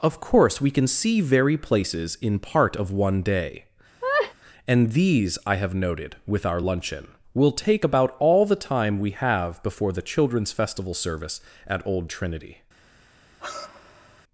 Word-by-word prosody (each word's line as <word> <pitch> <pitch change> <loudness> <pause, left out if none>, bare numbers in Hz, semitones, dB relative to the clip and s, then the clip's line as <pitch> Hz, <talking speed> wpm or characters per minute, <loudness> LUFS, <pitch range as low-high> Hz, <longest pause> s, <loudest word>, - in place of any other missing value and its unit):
Of 160 0 0
course 240 - +4
we 140 0 +1
can 135 -1 +2
see 220 - +2
very 135 -1 +3
places 90 - -2
in 105 -5 -2
part - - +2
of 100 -3 -4
one 95 -1 0
day, 95 -2 -3 1.0
and 120 -2 +4
these 145 - +3
I 100 -1 +1
have 95 -1 -4
noted, 90 -4 -4
with 105 0 -3
our 85 +1 -1
luncheon, 90 0 -4 0.3
will 140 +4 +4
take 215 -4 +1
about 130 -3 +2
all 170 +7 +6
the 200 -1 +2
time 110 - -2
we 100 0 -2
have 90 -7 -2
before 100 -1 -3
the 90 - -5
Children's 120 - 0
Festival 95 -4 -4
Service 85 -3 -5 0.3
at - - -5
Old 90 -5 -4
Trinity. 85 -5 -9
105 Hz, 150 wpm, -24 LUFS, 95-140 Hz, 1.0 s, all